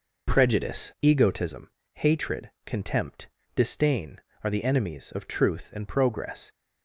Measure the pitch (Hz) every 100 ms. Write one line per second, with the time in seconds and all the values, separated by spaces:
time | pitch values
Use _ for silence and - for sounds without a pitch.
0 | _ _ - - 127 113 - - - _
1 | 147 147 107 - 85 67 - _ _ -
2 | 151 160 - 65 - _ - 107 - 127
3 | 78 - - _ _ - 117 - 151 123
4 | 78 - _ _ 107 104 127 139 95 71
5 | - 101 - - 113 82 - 104 104 -
6 | 131 110 - - - _ _ _